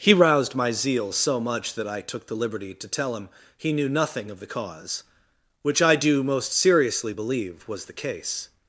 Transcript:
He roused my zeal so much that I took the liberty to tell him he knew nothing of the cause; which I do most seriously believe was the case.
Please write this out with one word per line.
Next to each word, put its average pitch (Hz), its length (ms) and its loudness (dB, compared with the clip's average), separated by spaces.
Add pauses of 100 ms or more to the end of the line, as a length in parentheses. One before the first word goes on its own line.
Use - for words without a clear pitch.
He 202 140 8
roused 151 400 4
my 123 160 0
zeal 117 400 -2
so 131 280 0
much 117 360 -4
that 107 120 -6
I 104 140 -6
took - 240 -10
the - 80 -8
liberty 107 400 -6
to 98 140 -14
tell 131 280 -4
him 98 140 -10 (260)
he 156 160 -4
knew 147 160 0
nothing 135 440 -2
of 95 80 -14
the 101 80 -12
cause; 85 560 -8 (580)
which 143 180 0
I 165 160 6
do 143 280 2
most 135 300 -2
seriously 131 600 2
believe 104 560 -6
was 101 160 -8
the - 100 -16
case. - 540 -8 (200)